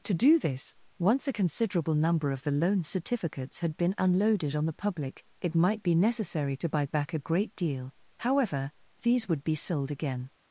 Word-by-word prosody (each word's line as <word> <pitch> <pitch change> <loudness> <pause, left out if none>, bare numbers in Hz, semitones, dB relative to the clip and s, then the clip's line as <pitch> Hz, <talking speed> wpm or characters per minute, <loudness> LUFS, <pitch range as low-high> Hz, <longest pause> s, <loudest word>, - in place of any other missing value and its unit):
To 200 - +2
do 295 - +6
this, 130 - -2 0.2
once 225 - +2
a 275 - 0
considerable 180 -4 +1
number 155 -1 +2
of 135 -1 -4
the 145 - -2
loan 175 +7 +2
certificates 165 - -2
had 165 -3 -2
been 175 +2 +1
unloaded 185 -4 +2
on 150 +1 0
the 160 - -1
public, 160 -8 -4 0.2
it 175 -2 -2
might 185 +6 +2
be 175 -3 +3
necessary 170 - +2
to 170 - -1
buy 150 -2 0
back 150 +3 -2
a 160 - 0
great 170 +8 -1
deal. 135 -7 -3 0.2
However, 225 - 0 0.3
these 235 -3 +2
would 155 -5 0
be 160 - 0
sold 150 -2 -1
again. 135 -3 -4
165 Hz, 190 wpm, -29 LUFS, 145-200 Hz, 0.3 s, do